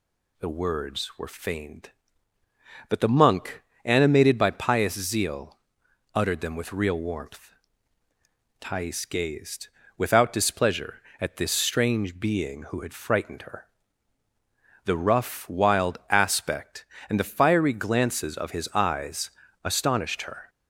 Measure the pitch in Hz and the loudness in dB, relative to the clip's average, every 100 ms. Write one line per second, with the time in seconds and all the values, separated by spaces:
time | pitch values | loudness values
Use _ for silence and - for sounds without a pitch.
0 | _ _ _ _ 90 78 90 78 71 67 | _ _ _ _ -8 -4 -4 -4 -6 -8
1 | - - - - - 80 76 78 - _ | -10 -10 -14 -8 -8 -8 -10 -18 -20 _
2 | _ _ _ _ _ _ - - - 107 | _ _ _ _ _ _ -20 -20 -8 -2
3 | - 135 147 92 - - _ _ - 123 | 2 6 6 6 -4 -14 _ _ 0 4
4 | 143 143 135 120 101 - - 120 101 101 | 6 8 6 6 0 0 0 2 0 -2
5 | 92 110 90 71 69 _ _ _ _ _ | -4 -2 -2 -4 -12 _ _ _ _ _
6 | _ 110 98 85 82 82 82 95 101 85 | _ -2 -2 -2 -4 -6 -8 -2 0 0
7 | 85 80 69 - - _ _ _ _ _ | -4 -8 -10 -18 -20 _ _ _ _ _
8 | _ _ _ _ _ _ - 95 87 - | _ _ _ _ _ _ -6 -6 -4 -8
9 | - 92 82 76 - - - _ _ - | -6 -4 -4 -8 -12 -14 -16 _ _ -6
10 | 92 113 120 110 - - 120 78 - - | 4 4 4 0 -2 2 2 2 -8 -16
11 | - - 95 - 82 - - - 120 117 | -20 -8 -8 -4 -2 0 0 0 2 0
12 | 98 90 107 104 73 71 73 90 85 - | -2 -4 -2 -2 -2 -8 -10 -10 -10 -14
13 | - 107 - 69 - - _ _ _ _ | 0 0 0 -16 -16 -18 _ _ _ _
14 | _ _ _ _ _ _ _ _ - 85 | _ _ _ _ _ _ _ _ -2 0
15 | 92 120 117 - - 90 101 98 90 - | 2 2 0 -12 -10 2 4 6 2 -4
16 | _ 101 98 - - 73 - - _ - | _ 2 4 0 -4 -8 -8 -20 _ -20
17 | - 104 98 - 139 170 151 110 101 117 | -4 -2 -2 2 4 4 0 -2 -2 0
18 | 123 - 78 76 - 87 80 104 95 73 | 0 -2 -6 -6 -8 -6 -4 0 0 -2
19 | 73 76 - _ _ _ 98 - 139 120 | -6 -8 -10 _ _ _ -4 0 0 0
20 | 95 - - - - _ | -2 -6 -10 -14 -18 _